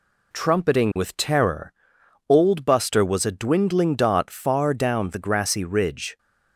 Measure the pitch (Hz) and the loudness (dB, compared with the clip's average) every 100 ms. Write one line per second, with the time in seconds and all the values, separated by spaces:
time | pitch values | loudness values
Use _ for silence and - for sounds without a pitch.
0 | _ _ _ - 160 175 170 131 110 92 | _ _ _ -6 -2 0 2 2 2 0
1 | 92 - - 147 107 78 - _ _ _ | -4 -6 -2 2 0 -2 -12 _ _ _
2 | _ _ _ 151 180 175 135 127 - 110 | _ _ _ 4 4 0 2 0 2 0
3 | 95 95 110 92 113 170 202 180 170 123 | 2 0 -2 -4 -2 0 0 0 0 0
4 | 117 92 - - 135 135 147 131 127 117 | 2 2 -2 -6 -2 0 0 0 -2 -2
5 | 95 95 95 104 101 107 85 104 90 71 | -4 -6 -2 -2 0 -4 -2 0 0 -4
6 | - - _ _ _ | -14 -14 _ _ _